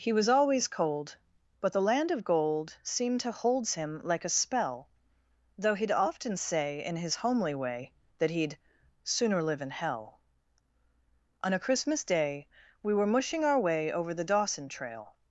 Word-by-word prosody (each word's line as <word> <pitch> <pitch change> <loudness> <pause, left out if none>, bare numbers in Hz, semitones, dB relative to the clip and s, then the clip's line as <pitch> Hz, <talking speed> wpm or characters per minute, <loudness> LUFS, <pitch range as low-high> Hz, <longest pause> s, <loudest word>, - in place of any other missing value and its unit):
He 230 - +1
was 215 0 +4
always 265 -1 +5
cold, 150 -4 -2 0.4
but 195 -2 0
the 195 - +3
land 245 - +3
of 300 - -1
gold 155 -2 +1
seemed 245 0 0
to 240 -1 -3
holds 235 +1 +1
him 155 -1 -6
like 170 +1 -1
a - - -3
spell; 170 - +1 0.7
Though 215 +1 +3
he'd 215 +1 -1
often 250 - 0
say 150 -4 -2
in 175 - -4
his 165 -1 -1
homely 230 -10 +1
way 125 -2 -6 0.2
that 160 0 +1
he'd 155 -2 -2 0.5
"sooner 200 -8 +2
live 155 -3 -2
in 140 - -6
hell". 135 -7 -6 1.2
On 190 0 +1
a 185 - +2
Christmas 270 +6 +1
Day 145 -5 0 0.3
we 210 0 +1
were 205 0 +4
mushing 265 +9 +1
our 285 -2 +5
way 160 -7 +1
over 170 0 -3
the 175 - -3
Dawson 200 -7 +1
trail. 115 -5 -10
180 Hz, 170 wpm, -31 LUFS, 155-235 Hz, 1.2 s, always